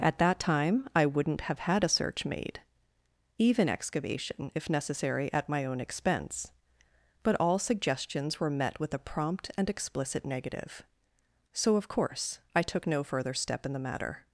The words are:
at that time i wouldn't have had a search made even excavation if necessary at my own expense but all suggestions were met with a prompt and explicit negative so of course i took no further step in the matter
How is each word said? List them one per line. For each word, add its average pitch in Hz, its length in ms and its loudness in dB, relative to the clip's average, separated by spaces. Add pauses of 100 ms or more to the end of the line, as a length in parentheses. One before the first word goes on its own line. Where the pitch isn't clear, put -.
at 156 180 2
that 180 220 6
time 170 560 2
i 156 100 8
wouldn't 147 360 2
have - 180 -4
had 185 240 2
a 170 40 2
search - 380 0
made - 340 -6 (800)
even 226 300 6
excavation - 840 -4
if - 140 -4
necessary 143 640 0
at 147 160 0
my 147 160 0
own 131 160 -2
expense - 720 -4 (720)
but 220 160 4
all 175 180 4
suggestions 151 800 -2
were 156 100 2
met 135 280 0
with 151 160 -2
a 139 40 -4
prompt 160 580 -4
and 196 140 2
explicit - 560 -4
negative - 580 -6 (680)
so 220 220 4
of 202 120 -2
course - 520 -2 (140)
i 175 80 4
took - 240 -2
no 151 160 2
further 131 320 -4
step - 320 -4
in 135 60 -4
the 135 80 -4
matter - 540 -6